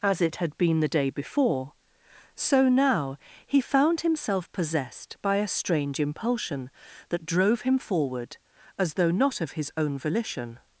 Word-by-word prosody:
As 195 -3 +2
it 165 -2 +1
had 165 -4 -3
been 165 -2 +3
the 155 - +2
day 145 -3 +1
before, 140 - -1 0.6
so 265 -2 +4
now 250 - +3 0.3
he 280 -1 +3
found 290 +6 +3
himself 260 - -1
possessed 160 -8 -4
by 200 0 +2
a 210 +1 0
strange 150 -7 -1
impulsion 150 - -2 0.4
that 175 -1 -3
drove 190 +7 +3
him 260 +1 +3
forward 135 - -3 0.4
as 170 -5 0
though 175 -2 +3
not 260 +5 +1
of 160 - -3
his 150 -2 -5
own 150 -3 0
volition. 135 - -3
170 Hz, 155 wpm, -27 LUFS, 145-235 Hz, 0.6 s, so